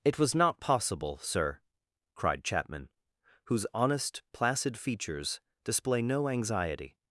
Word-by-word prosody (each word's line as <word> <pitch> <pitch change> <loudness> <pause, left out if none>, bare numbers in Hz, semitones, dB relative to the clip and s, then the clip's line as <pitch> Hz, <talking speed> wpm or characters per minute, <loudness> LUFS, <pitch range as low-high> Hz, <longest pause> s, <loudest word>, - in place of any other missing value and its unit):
"It 145 - +4
was 150 -4 +4
not 170 0 +5
possible, 75 -1 +1
sir!" 70 0 -1 0.6
cried - - 0
Chapman, 70 -4 -3 0.6
whose 115 -3 0
honest, 130 +4 +1
placid 125 0 +1
features 85 - -3 0.2
display 120 +3 +2
no 135 +4 +1
anxiety. 110 -9 -2
120 Hz, 120 wpm, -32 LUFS, 90-135 Hz, 0.6 s, not